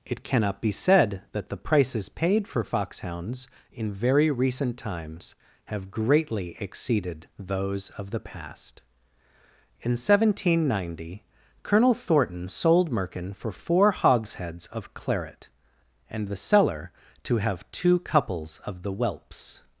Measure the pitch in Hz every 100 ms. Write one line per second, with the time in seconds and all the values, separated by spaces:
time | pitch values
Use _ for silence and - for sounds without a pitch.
0 | - 120 - 123 104 - 110 - - 190
1 | 110 98 _ 107 - 98 - 151 127 110
2 | 95 - 170 208 196 - 104 113 98 -
3 | 92 85 90 127 - _ _ - 110 98
4 | 123 139 156 120 131 123 127 120 110 87
5 | 80 80 - - _ _ - 107 95 110
6 | 110 151 156 107 90 - 98 - - 110
7 | 90 80 - - 95 95 98 98 - -
8 | 98 110 - 82 76 - - - _ _
9 | _ _ _ _ _ _ _ _ 131 120
10 | - 202 220 202 175 165 151 104 87 82
11 | 82 98 _ _ _ _ - 214 254 233
12 | - 156 95 87 90 - 165 170 175 113
13 | 92 92 90 98 113 - - 175 208 -
14 | 156 123 110 - 87 87 - 113 - -
15 | - 101 76 - - _ _ _ _ _
16 | _ 110 101 98 - 208 139 76 85 _
17 | _ _ - 117 107 90 - - 175 180
18 | 175 156 - 87 78 - - 92 92 98
19 | 117 80 _ - - - _ _